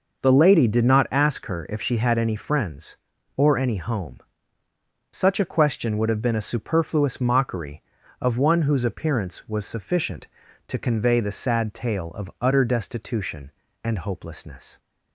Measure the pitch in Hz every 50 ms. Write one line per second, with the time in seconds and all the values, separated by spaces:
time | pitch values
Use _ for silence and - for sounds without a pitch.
0 | _ _ _ _ - 131 131 139 156 185 196 175 131 107 104 120 113 123 131 135
1 | 127 - - 139 147 151 - - - - 92 85 76 - 107 110 - - 123 110
2 | 110 123 117 113 113 113 107 104 - - 147 147 113 85 71 67 - - - _
3 | _ _ _ _ _ _ _ - 143 151 139 107 135 127 110 92 78 - 117 104
4 | 87 69 64 67 _ _ _ _ _ _ _ _ _ _ _ _ _ _ _ _
5 | _ _ - - - 190 190 - 185 _ - - 151 147 - - - 113 107 107
6 | 110 110 113 107 113 120 113 113 - - - 113 _ - - 160 156 - - 151
7 | 147 135 - - 123 120 123 131 135 - - 87 80 71 73 - _ _ _ _
8 | _ - _ _ - 127 117 120 135 151 165 170 156 139 147 131 120 117 - -
9 | - 156 143 117 98 90 - - - - 107 107 101 - - 110 - - 180 175
10 | - - 87 62 - _ _ _ _ - - _ _ - - 117 - 127 117 110
11 | 104 123 120 120 104 101 95 - - 131 117 117 113 107 - - - 120 107 95
12 | 85 82 - - 101 92 _ _ 120 131 131 139 131 110 123 117 - - - 113
13 | - - 127 110 95 - - 76 69 69 _ _ _ _ _ _ - 117 113 92
14 | 76 104 95 - - 82 78 - - 76 67 67 - - - _ _ _ _ _
15 | _ _